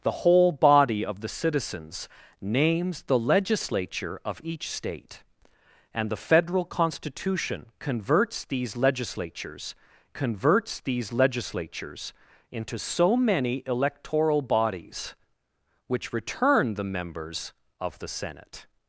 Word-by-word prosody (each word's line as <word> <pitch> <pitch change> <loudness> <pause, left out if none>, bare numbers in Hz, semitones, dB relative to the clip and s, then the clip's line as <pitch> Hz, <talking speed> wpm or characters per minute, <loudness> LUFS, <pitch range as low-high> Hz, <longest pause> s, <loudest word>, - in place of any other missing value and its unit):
The - - +2
whole 180 +1 +6
body 140 -7 +6
of 105 -2 -6
the 110 - -6
citizens 110 - -3 0.3
names 160 - +1
the 130 -2 +3
legislature 190 - 0
of - - -5
each 165 -1 -5
State, - - -7 0.7
and 110 -1 -2
the 110 - -3
Federal 175 - +3
Constitution 165 -1 -2
converts 145 - +1
these 125 -5 -4
legislatures 125 -9 -2 0.4
converts 140 - +1
these 125 -5 -3
legislatures 125 0 -2 0.4
into 115 +1 -7
so 175 - +3
many 135 - +2
electoral 145 +4 +1
bodies, 110 -8 -1 0.7
which 125 -1 -3
return 125 - +2
the 100 - -4
members 85 -4 -6 0.3
of - - -6
the - - -9
Senate. - - -8
130 Hz, 110 wpm, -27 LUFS, 110-165 Hz, 0.7 s, whole